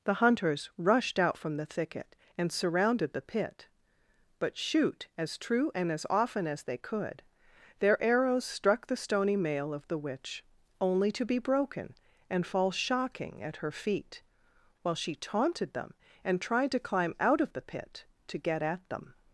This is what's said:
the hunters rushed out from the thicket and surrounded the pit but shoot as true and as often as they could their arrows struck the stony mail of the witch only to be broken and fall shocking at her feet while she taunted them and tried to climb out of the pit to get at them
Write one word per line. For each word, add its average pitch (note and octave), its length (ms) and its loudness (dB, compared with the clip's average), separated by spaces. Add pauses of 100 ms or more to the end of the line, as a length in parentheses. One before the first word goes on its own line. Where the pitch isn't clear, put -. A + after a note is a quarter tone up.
the G3+ 120 2
hunters G3 600 4
rushed G#3 420 4
out F3 180 4
from D#3 200 -4
the D3+ 80 -4
thicket - 500 -6 (220)
and F3 140 0
surrounded F#3+ 600 2
the C3+ 100 -4
pit - 460 -6 (720)
but - 180 -4
shoot - 520 0 (100)
as D#3+ 200 -6
true B3 360 0
and F3 180 0
as D#3 180 -4
often G3+ 380 0
as D3 160 -6
they B2+ 140 -6
could - 440 -6 (580)
their G3+ 220 4
arrows B3+ 440 2
struck - 400 2
the B3+ 100 -2
stony G3+ 400 0
mail D3+ 380 0
of C#3+ 140 -8
the E3 100 -2
witch C#3+ 460 -8 (360)
only F#3+ 320 2
to A#3 140 -2
be B3 120 0
broken C4 560 -2 (360)
and F3+ 160 0
fall F#3+ 260 2
shocking - 680 -4
at D3+ 160 -8
her D3+ 140 -6
feet - 500 -4 (600)
while E3 140 -2
she D#3+ 200 -6
taunted A3+ 580 -2
them - 200 -8 (300)
and F#3 160 0
tried B3+ 320 0
to B3 80 0
climb F3 400 0
out C4+ 220 4
of C4+ 100 -2
the - 100 -8
pit - 440 -12 (220)
to - 100 -8
get D#3+ 240 -2
at E3 260 -4
them - 260 -10 (200)